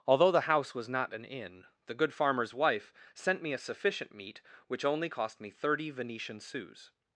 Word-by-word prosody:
Although 170 +8 +8
the 170 - +6
house 155 -3 +3
was 120 -1 -7
not 130 0 -1
an 110 +1 -8
inn, 100 -9 -12 0.2
the - - -8
good 155 -1 +2
farmer's 135 -6 +1
wife - - +2 0.2
sent 185 -1 0
me 150 -3 -2
a 130 - -3
sufficient 200 +10 -2
meat 100 0 -13 0.3
which 125 - -4
only 155 +4 +1
cost 110 -7 -4
me 105 -1 -11
thirty 150 +7 0
Venetian 115 -4 -7
sous. - - -11
130 Hz, 195 wpm, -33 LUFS, 115-155 Hz, 0.3 s, Although